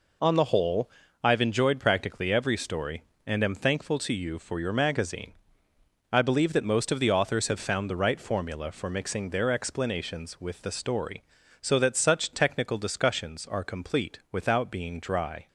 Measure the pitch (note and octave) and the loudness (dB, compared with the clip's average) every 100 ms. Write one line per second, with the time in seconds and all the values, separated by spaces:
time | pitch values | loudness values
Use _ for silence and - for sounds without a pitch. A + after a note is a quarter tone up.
0 | _ _ D#3+ D#3+ D3+ G#2 E2+ F2+ B2 - | _ _ 2 4 4 4 4 0 -4 -10
1 | _ _ A#2+ A#2 A#2+ A2 C3 C3+ A2+ F#2+ | _ _ 2 4 4 4 2 4 2 2
2 | G2 - F#2 A2 C3 A2+ - E2+ D2 D#2+ | 0 -4 2 2 2 -4 -2 -4 -4 -8
3 | _ _ - G#2+ G#2 F#2+ C3+ D3 - D3 | _ _ -4 0 0 2 0 0 -2 -4
4 | - G#2 E2+ D#2+ - F2 F2 A2 D3 C#3 | -2 -4 -4 -6 -6 -4 -2 0 0 0
5 | F2+ - - - _ _ _ _ _ _ | -2 -6 -12 -18 _ _ _ _ _ _
6 | _ A#2+ B2 C3 D#3+ E3 G#2 A2 - C#3 | _ 2 4 4 4 2 2 2 2 0
7 | G#2+ F#2+ G2 A2+ - G#2+ - G2 G2+ F2+ | 4 4 2 0 0 -2 0 -2 -2 0
8 | G2+ C#3+ - G#2+ E2+ D2+ D#2 - F#2 F#2+ | 0 0 -2 -2 -2 -6 -8 -6 -4 -4
9 | - G#2+ F#2+ F#2 A#2+ A#2+ - - B2 G2+ | -4 -6 -4 -2 0 -2 -4 -4 -2 -2
10 | - E2+ E2 - F2+ - G2 - - A#2+ | -6 -10 -12 -10 -10 -8 -8 -6 -4 -4
11 | D#2+ - _ _ _ _ - C3+ B2+ - | -4 -10 _ _ _ _ 0 4 4 4
12 | - E3 - - D3 - B2 A2 G2+ - | 2 2 -2 2 0 2 -4 -2 -4 2
13 | C3 - D#2+ E2 - G2+ F2+ F#2 F2+ D3 | 0 0 -8 -12 -6 -6 -4 -8 -2 -2
14 | - - _ F#2 B2+ A#2 A#2+ F#2+ E2+ E2+ | -2 -10 _ -4 0 0 0 -6 -6 -8
15 | - F#2 D#2 D#2+ - | -2 -2 -2 -8 -14